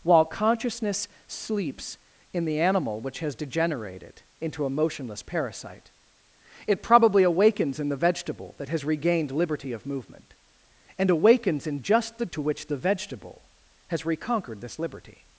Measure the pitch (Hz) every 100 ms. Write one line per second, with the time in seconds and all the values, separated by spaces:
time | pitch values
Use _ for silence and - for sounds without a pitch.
0 | 165 165 160 - 214 233 247 - 208 196
1 | - - - - - 208 165 - - -
2 | _ _ _ 175 165 151 175 196 131 107
3 | 127 - 156 131 143 160 165 135 104 92
4 | 80 - _ _ 165 131 139 139 156 -
5 | 123 104 - 175 123 - 104 92 - _
6 | _ _ _ _ _ - - 190 - 233
7 | 220 196 185 170 214 220 151 135 147 139
8 | 170 170 - 120 95 - 135 156 139 156
9 | 156 170 147 139 170 151 135 113 139 139
10 | 113 - _ - _ _ _ _ _ -
11 | 185 165 202 247 190 147 156 143 117 226
12 | 226 - 233 - 147 139 - 139 175 202
13 | - 117 95 - _ _ _ _ _ 165
14 | 160 160 - 233 131 104 117 - 160 101
15 | - 98 _